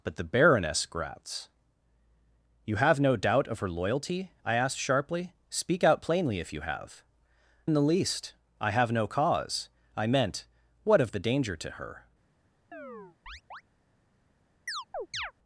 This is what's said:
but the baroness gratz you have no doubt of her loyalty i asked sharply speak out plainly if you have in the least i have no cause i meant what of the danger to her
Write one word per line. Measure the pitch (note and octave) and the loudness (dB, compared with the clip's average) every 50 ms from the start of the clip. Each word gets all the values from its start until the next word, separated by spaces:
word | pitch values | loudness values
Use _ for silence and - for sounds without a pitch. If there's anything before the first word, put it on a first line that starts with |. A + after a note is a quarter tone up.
| _ | _
but | G2 E2 | -8 -6
the | - F2+ | -6 -8
baroness | D#2+ - A#2+ D3+ F3 C#3 G#2+ F2 D2+ D2+ - - | -2 2 4 6 6 6 4 2 0 -2 -4 -4
gratz | - - E2 D#2 C#2 - - _ - - - - _ _ _ _ _ _ _ _ _ _ _ _ _ _ _ _ _ _ _ _ _ _ _ _ | -4 -6 -6 -6 -6 -10 -14 _ -12 -12 -12 -12 _ _ _ _ _ _ _ _ _ _ _ _ _ _ _ _ _ _ _ _ _ _ _ _
you | G#2+ G#2+ | -4 0
have | G#2 C3+ D#3 D#3+ C#3 | 4 4 4 6 6
no | C#3+ C3+ C3 | 6 4 4
doubt | G#2 - G#2 A2 C3+ D3 | 4 2 4 4 4 2
of | - A#2 - | 0 -4 -4
her | G#2 F#2+ | -4 -4
loyalty | E2 E2+ F2 G2 B2 D3 - - F3+ F3+ F#3+ F3+ _ _ _ | -2 -2 0 0 0 0 -2 -4 -6 -6 -8 -10 _ _ _
i | A2 A2+ | -2 0
asked | A#2+ B2+ C3+ - - | 0 0 -2 -2 -4
sharply | - - C3 C3+ C#3+ - E3+ F3 F3+ F3 _ _ _ _ | -2 0 0 0 0 -2 -6 -6 -6 -10 _ _ _ _
speak | - - - - E3+ F#3 - | -6 -6 -2 -2 0 4 6
out | E3 D3+ - | 4 4 4
plainly | - - D#3+ F#3 F3+ C3 G#2 F2+ | 2 -2 0 0 2 0 0 -2
if | D#2+ - | -4 -6
you | D#2 D2 | -8 -8
have | C#2+ D#2+ C#2 - G1+ - - - _ _ _ _ _ _ _ _ _ _ _ _ _ | -4 -6 -6 -6 -8 -16 -18 -20 _ _ _ _ _ _ _ _ _ _ _ _ _
in | - D#3 | 0 2
the | D3 | 2
least | C#3+ D3 E3 F#3+ C3+ - - - - - _ _ _ _ _ _ | 4 4 2 2 0 -2 -4 -6 -8 -12 _ _ _ _ _ _
i | G#2+ G#2+ | -4 0
have | G2+ B2 B2 A2+ | 2 2 2 4
no | A#2+ A2+ G#2+ | 2 0 0
cause | G2+ - C#3 D3+ E3+ B2+ D2+ - - - - - - _ _ _ _ _ | 0 0 0 2 2 2 0 -2 -4 -6 -8 -8 -10 _ _ _ _ _
i | A2 G#2+ A2+ | -4 0 2
meant | C3 C3+ B2 F#2 - - - _ _ _ _ _ _ _ | 2 2 2 0 -4 -8 -14 _ _ _ _ _ _ _
what | _ G#3+ G#3+ F3 | _ 4 4 4
of | B2+ G#2 | 4 2
the | - G2+ | -2 -4
danger | F2 A2 B2+ C#3+ C3+ G#2+ F2 | 0 0 0 0 0 -2 -4
to | D#2 - C2+ | -6 -8 -12
her | - - C2+ A1+ - - - _ _ _ _ _ _ _ _ _ _ _ _ _ - - C#4+ - - - G4 F4+ _ _ _ - - - _ _ - - _ _ _ _ _ _ _ _ _ _ _ _ _ _ _ _ _ _ _ _ _ - C6+ C6+ A#5+ _ - D#5+ G#4 _ - - - E5 _ _ _ | -10 -10 -12 -14 -14 -18 -20 _ _ _ _ _ _ _ _ _ _ _ _ _ -18 -16 -16 -14 -14 -16 -18 -20 _ _ _ -20 -18 -18 _ _ -20 -20 _ _ _ _ _ _ _ _ _ _ _ _ _ _ _ _ _ _ _ _ _ -12 -10 -10 -12 _ -10 -10 -10 _ -8 -10 -10 -10 _ _ _